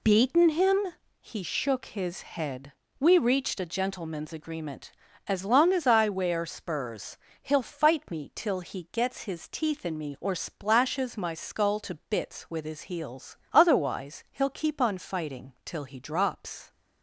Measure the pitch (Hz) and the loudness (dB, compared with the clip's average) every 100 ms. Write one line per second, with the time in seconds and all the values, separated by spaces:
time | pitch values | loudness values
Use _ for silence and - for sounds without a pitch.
0 | 214 214 254 349 339 311 381 392 392 - | 6 4 6 6 4 6 4 4 0 -6
1 | _ _ - 220 175 - 277 262 - 208 | _ _ -10 -8 -6 -4 0 -2 -2 -4
2 | 180 175 - - 151 127 143 _ _ _ | -4 -4 -12 -6 -4 -6 -10 _ _ _
3 | 294 359 240 269 262 - 170 - 190 185 | 6 6 6 2 0 -6 -4 -2 -2 -2
4 | 160 151 151 160 160 165 151 131 - _ | -6 -6 -6 -8 -6 -6 -6 -8 -14 _
5 | _ - - 190 196 254 339 370 269 226 | _ -14 -4 -4 2 4 4 4 4 4
6 | 220 190 180 170 165 - - 151 123 110 | 2 0 0 0 -4 -8 -4 -4 -4 -8
7 | - - _ _ - 277 - - 302 330 | -12 -16 _ _ 0 0 0 2 4 4
8 | - 160 143 - 214 185 175 190 165 - | -4 -8 -8 -6 -4 -4 -4 -10 -6 -2
9 | 254 - - 170 - - 311 302 170 156 | -2 -2 -8 -8 -10 -4 -2 -2 -4 -4
10 | 147 139 196 185 - _ 202 226 262 - | -6 -4 -4 -4 -6 _ 2 2 2 -2
11 | 254 - 175 165 - - 202 208 - 160 | -4 -4 -6 -6 -10 0 0 0 -6 -10
12 | _ 196 - - - 165 156 156 - 175 | _ -2 -2 -12 -8 -6 -6 -10 -6 -6
13 | 139 127 - - _ - 339 226 143 87 | -6 -10 -14 -20 _ 6 8 6 2 -2
14 | 139 - _ - 277 - 311 - 240 185 | -8 -16 _ -4 -2 0 -4 0 0 0
15 | - 185 156 131 131 _ - 160 139 131 | -6 -4 -4 -8 -12 _ -10 -8 -8 -12
16 | 139 160 190 - - - - _ _ _ | -6 0 0 -2 -14 -16 -18 _ _ _